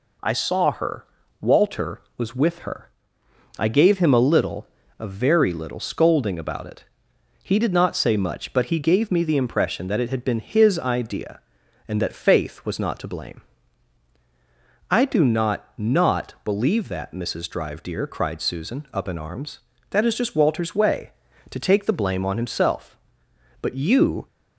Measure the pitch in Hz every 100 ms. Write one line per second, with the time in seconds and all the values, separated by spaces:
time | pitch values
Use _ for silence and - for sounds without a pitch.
0 | _ _ - 120 - 185 165 110 55 -
1 | _ _ _ _ 113 135 208 - 87 -
2 | _ - 113 123 160 - - - - _
3 | _ _ _ _ _ - 113 120 180 196
4 | 170 120 131 160 92 90 - _ _ _
5 | 104 95 127 170 113 85 80 - - -
6 | 165 160 107 85 76 73 69 - _ _
7 | _ _ _ _ - 208 220 175 180 -
8 | - 107 95 - - 127 120 165 147 190
9 | 220 170 160 147 123 - 90 - 92 107
10 | 117 127 127 117 - 220 220 175 127 123
11 | 117 98 - - _ _ _ _ - 107
12 | 95 - - 160 82 - - 101 95 -
13 | 98 85 60 - _ _ _ _ _ _
14 | _ _ _ _ _ _ _ _ _ 196
15 | 262 247 131 113 110 101 _ - 107 147
16 | 170 87 - - - 101 127 220 139 85
17 | - 90 87 85 82 90 76 76 - 85
18 | 143 - 80 80 - 87 80 131 - 98
19 | 95 85 78 92 151 - _ _ _ 196
20 | 233 - 165 156 151 156 170 196 208 95
21 | - _ _ _ - 127 - 202 - 165
22 | 95 92 95 101 117 - 165 73 - _
23 | _ _ _ _ _ _ - 131 151 262
24 | 120 85 - _ _